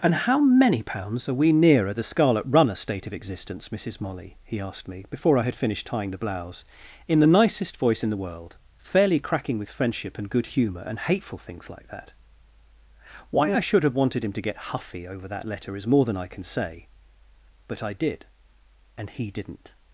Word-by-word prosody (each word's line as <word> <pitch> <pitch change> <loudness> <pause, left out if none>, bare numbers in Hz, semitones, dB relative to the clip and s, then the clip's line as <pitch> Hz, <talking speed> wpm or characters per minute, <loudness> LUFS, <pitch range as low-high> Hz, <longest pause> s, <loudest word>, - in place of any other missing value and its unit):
"And 170 0 +5
how 250 - +2
many 255 - +6
pounds 110 +5 -6
are - - 0
we 155 +5 +4
nearer 150 - +6
the 115 +1 -4
scarlet 125 -6 +2
runner 145 -4 +5
state 95 0 -5
of 110 - -10
existence, 95 -3 -9
Missus - - -8
Molly?" 95 -2 -10
he 110 - -7
asked 95 -1 -9
me 95 +1 -12
before 155 -5 +3
I 120 - +2
had 125 +1 -3
finished 110 -6 -3
tying 105 -5 -4
the 95 - -8
blouse, 90 -5 -7 0.4
in 160 -2 +4
the 150 - +8
nicest 195 +1 +4
voice 115 -3 +1
in 110 - -1
the 105 - -3
world, 85 -3 -10 0.2
fairly 185 -5 +3
cracking 140 -7 -3
with 105 -1 -8
friendship 120 -5 -4
and 100 -1 -7
good 120 0 0
humour 105 - -2
and 110 - -7
hateful 185 +3 -2
things - - -15
like - - -17
that. - - -15 1.2
Why - - +2
I - - +3
should 205 -8 +3
have 140 -4 +2
wanted 130 -3 +1
him 105 - -3
to - - -6
get - - -7
huffy 90 0 -8
over 95 +1 -12
that 100 0 -8
letter 100 -2 -8
is 100 - -10
more 135 +2 +5
than 115 -4 -2
I 90 -1 -7
can 95 0 -13
say. 85 -3 -6 0.8
But - - -8
I - - -4
did; - - -4 0.7
and 100 - -10
he 120 -7 -7
didn't. 100 - -12
115 Hz, 205 wpm, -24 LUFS, 95-150 Hz, 1.2 s, the